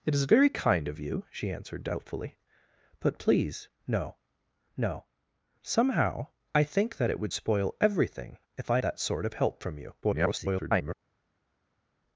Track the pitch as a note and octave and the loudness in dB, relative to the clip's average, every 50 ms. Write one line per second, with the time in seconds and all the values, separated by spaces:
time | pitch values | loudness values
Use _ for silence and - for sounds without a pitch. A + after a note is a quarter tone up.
0 | _ D#3+ D3 C#3+ C#3 C3+ G#3 C4 C#4+ C#4 - - - B2 G2 E2 D2 D2+ D2+ D#2 | _ 0 0 0 4 6 6 6 6 4 2 2 2 2 2 4 2 -2 -4 -4
1 | D2 D2 - F#3+ - _ - - - G2 F2+ E2+ - - - F2+ F2+ - - - | -4 -2 -2 -4 -4 _ -8 -6 -4 -4 -4 -4 -8 -8 -10 -6 -4 -4 -4 -4
2 | - - - - - - - _ _ _ _ _ _ _ _ _ _ _ - _ | -4 -6 -6 -6 -6 -8 -10 _ _ _ _ _ _ _ _ _ _ _ -20 _
3 | - C#3+ - - - G#3+ A3+ F#3 G2+ D2+ - - - _ _ _ _ - A#2 G2 | -2 -2 -2 0 2 2 2 4 2 -2 -4 -8 -14 _ _ _ _ -2 -2 -2
4 | D#2 - - _ _ _ _ _ _ _ _ _ _ _ _ - A#2+ G2 D#2 - | -2 -4 -10 _ _ _ _ _ _ _ _ _ _ _ _ -4 -2 -2 -2 -6
5 | _ _ _ _ _ _ _ _ _ _ _ _ _ - - A3+ B3 C4+ A#3 F3 | _ _ _ _ _ _ _ _ _ _ _ _ _ -2 0 2 2 2 2 2
6 | A#2 F2 - - C3+ - _ _ _ _ - D3+ D3+ - - G3 G#3+ B3 - - | 0 0 0 -4 -8 -8 _ _ _ _ 0 0 0 2 2 0 0 0 -2 -2
7 | B2+ A2 - - - - - - _ - G#2+ G2+ G2 - - _ G3+ G#3+ G#3 F#3 | 0 0 0 -2 -4 -6 -6 -4 _ 0 0 2 0 -2 0 _ 0 2 2 2
8 | B2 - - - B1 A1 - - _ _ _ - - - A#2+ B2+ - F#2+ - - | 0 0 -2 -12 -12 -12 -16 -20 _ _ _ -10 -2 0 0 0 0 -2 -4 -4
9 | - - G2 D#2 F#2 A2 - - C3+ A2 - _ - F#2 D#2 D2+ C#2 - - _ | -4 -4 -2 -2 -2 -4 -2 0 0 0 0 _ -8 -8 -8 -8 -12 -14 -16 _
10 | - G#2+ G2+ D2+ E2+ - - - - F#2+ F#2+ F#2+ - - A2 F#2 C#2+ D#2 D#2+ _ | -2 0 2 2 2 0 0 -2 -2 -2 -2 -2 0 0 0 0 0 -2 -8 _
11 | _ _ _ _ _ _ _ _ _ _ _ _ _ _ _ _ _ _ _ _ | _ _ _ _ _ _ _ _ _ _ _ _ _ _ _ _ _ _ _ _
12 | _ _ _ | _ _ _